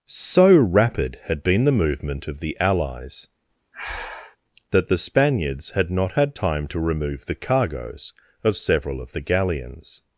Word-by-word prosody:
So 185 Hz, +6 st, +7 dB
rapid 105 Hz, -, +2 dB
had 75 Hz, -3 st, -4 dB
been 95 Hz, +8 st, +3 dB
the 145 Hz, -, +5 dB
movement 75 Hz, -, -2 dB
of 75 Hz, -2 st, -8 dB
the 80 Hz, -1 st, -6 dB
allies, 75 Hz, -10 st, -2 dB, 1.4 s
that -, -, +2 dB
the 95 Hz, -, +2 dB
Spaniards 85 Hz, -, +1 dB
had 95 Hz, -3 st, -1 dB
not 95 Hz, 0 st, -1 dB
had 145 Hz, 0 st, +1 dB
time 75 Hz, -, -3 dB
to 85 Hz, -, -6 dB
remove 75 Hz, -4 st, -3 dB
the -, -, -5 dB
cargoes -, -, -3 dB, 0.3 s
of -, -, +1 dB
several 65 Hz, -2 st, 0 dB
of 65 Hz, 0 st, -14 dB
the -, -, -6 dB
galleons. 85 Hz, -6 st, -3 dB
85 Hz, 145 wpm, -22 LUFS, 70-100 Hz, 1.4 s, So